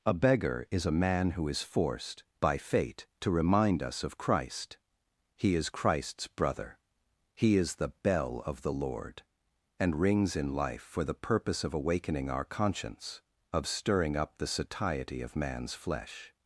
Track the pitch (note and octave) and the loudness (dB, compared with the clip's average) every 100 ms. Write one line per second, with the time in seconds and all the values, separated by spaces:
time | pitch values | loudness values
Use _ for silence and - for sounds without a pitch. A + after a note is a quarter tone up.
0 | - F2 C3 C3 D#2 A#1+ - F#2+ F2 D#2+ | 0 4 4 4 2 -2 -2 -2 2 2
1 | F#2 F#2 F#2 E2 D2+ C#2+ - B2 D#2 A#1+ | 4 4 2 0 -2 -2 -2 0 0 -2
2 | - - _ _ D#2 C#2+ - A#2 C2 - | -10 -16 _ _ 0 0 0 0 0 -8
3 | - _ G#2 E2 E2 G2+ G#2+ F2 B1+ - | -20 _ 0 2 4 4 4 2 0 -4
4 | D2+ - - F#2 C2 - - - _ _ | -8 -4 0 0 0 -10 -12 -16 _ _
5 | _ _ _ _ G#2 E2+ D#2 - G#2+ D2+ | _ _ _ _ 2 2 0 0 0 0
6 | - - - - D2+ - A1 - _ _ | -4 -12 -14 -2 -2 -2 -10 -16 _ _
7 | _ _ _ - A2+ G2 E2+ - C#2+ - | _ _ _ 0 4 4 2 -2 -6 -2
8 | G2+ F2 C2 A#1+ D2 C#2 D2+ C#2 C#2 A#1+ | 0 2 0 -4 -6 -4 -4 -2 -4 -4
9 | G1+ - _ _ _ _ _ _ F#2 D2+ | -10 -16 _ _ _ _ _ _ 0 4
10 | F#2+ G#2 F#2+ D#2+ C#2+ C#2 C#2 A#1 - - | 4 4 2 0 -2 -2 -2 -4 -6 -4
11 | C#2+ C#2+ - A2+ - E2+ D#2 D#2 C#2+ F2 | -4 -4 0 0 0 -4 -2 -2 0 0
12 | - D2 C2+ C2 C#2 - G#2 F#2+ A1 G#1 | 0 -2 -2 -4 -6 0 0 0 -8 -10
13 | - - _ _ _ E2 D2 - - F#2+ | -14 -16 _ _ _ -2 -2 -2 2 2
14 | D#2 D2 D2+ - D2+ - D2 - G2 C#2+ | 2 0 -2 -4 -6 -4 -6 -4 -2 -2
15 | B1+ B1+ A#1+ - C#2 B1 B1 - - C2+ | -4 -8 -4 -2 -2 -4 -8 -8 -6 -6
16 | - - - _ | -6 -16 -18 _